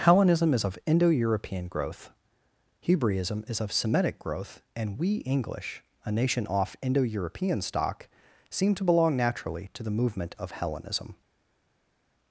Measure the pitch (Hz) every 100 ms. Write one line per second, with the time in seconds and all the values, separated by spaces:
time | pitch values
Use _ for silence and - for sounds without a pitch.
0 | - 185 185 170 165 123 98 92 - 165
1 | 170 147 117 107 - 92 90 80 73 -
2 | - _ _ _ _ _ _ _ - 180
3 | 120 95 92 107 107 110 107 - 110 151
4 | 170 - - 78 95 - _ - 107 101
5 | 185 208 - 139 - - - - _ _
6 | - 107 127 - 104 98 95 - 131 131
7 | 123 107 85 - 190 127 - 82 78 -
8 | - _ _ _ _ - 202 202 185 170
9 | 165 131 120 - - 82 98 - 110 107
10 | 123 98 85 - 95 - 85 76 - -
11 | - - _ _ _ _ _ _ _ _
12 | _ _ _